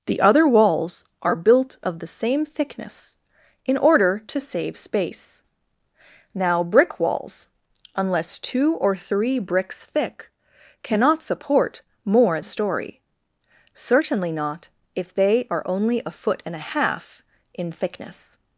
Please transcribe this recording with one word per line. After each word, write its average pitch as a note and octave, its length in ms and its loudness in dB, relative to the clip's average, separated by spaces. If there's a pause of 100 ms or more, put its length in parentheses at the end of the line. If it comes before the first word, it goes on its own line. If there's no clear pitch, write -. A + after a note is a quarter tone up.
The - 140 -2
other C#4 280 6
walls G3 580 2 (160)
are E3+ 140 0
built A#3+ 480 4
of E3 160 -6
the E3 80 -8
same C#4 380 -2
thickness - 720 -8 (480)
in C4+ 120 0
order G#3+ 500 4
to - 120 -4
save D#3+ 380 -4
space. - 680 -4 (920)
Now F3 300 0
brick A3 360 2
walls, - 480 -4 (480)
unless F#3 440 -2
two D4 360 0
or G3 200 0
three A3+ 440 -2
bricks F#3 440 -2
thick, - 460 -6 (540)
cannot C4 400 2
support - 600 0 (240)
more G3 360 4
story; - 600 -4 (760)
certainly A#3 560 0
not D3+ 380 -6 (260)
if F3+ 180 -6
they G#3 380 2
are E3+ 140 -4
only G#3+ 400 0
a - 60 -6
foot - 340 -4
and E3+ 100 -8
a D#3 40 -10
half - 640 -4 (300)
in E3+ 180 -6
thickness. - 680 -8 (200)